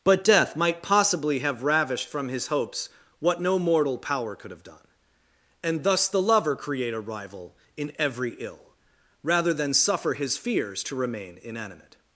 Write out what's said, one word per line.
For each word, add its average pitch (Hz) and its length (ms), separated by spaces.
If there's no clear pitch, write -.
"But 190 200
death 196 320
might 170 260
possibly 160 580
have 127 240
ravished 143 440
from 139 220
his 127 180
hopes 135 420
what 175 220
no 185 180
mortal 156 380
power 120 380
could 98 160
have 82 120
done." - 240
And 165 200
thus 190 240
the 196 140
lover 190 340
create 127 380
a 110 60
rival 101 560
in 147 220
every 127 400
ill, 95 340
rather 170 320
than 143 200
suffer 165 400
his 139 240
fears 127 460
to - 120
remain 110 480
inanimate. 110 540